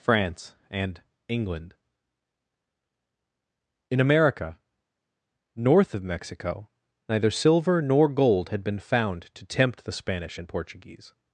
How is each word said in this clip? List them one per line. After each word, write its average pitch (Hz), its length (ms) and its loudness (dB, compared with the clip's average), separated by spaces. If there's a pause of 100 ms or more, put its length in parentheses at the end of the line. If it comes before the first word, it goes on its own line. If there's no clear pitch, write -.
France 101 540 -2 (140)
and. 98 320 -6 (260)
England. 92 480 -6 (2250)
In 127 120 2
America, 135 580 2 (960)
north 131 400 2
of 101 80 -6
Mexico, 90 680 -8 (400)
neither 110 220 2
silver 165 500 2
nor 143 280 4
gold 127 400 2
had 101 160 -6
been 101 160 -4
found 104 540 -2
to - 100 -18
tempt 127 400 -2
the 107 80 -8
Spanish 87 480 -6
and 85 100 -12
Portuguese. - 680 -10 (200)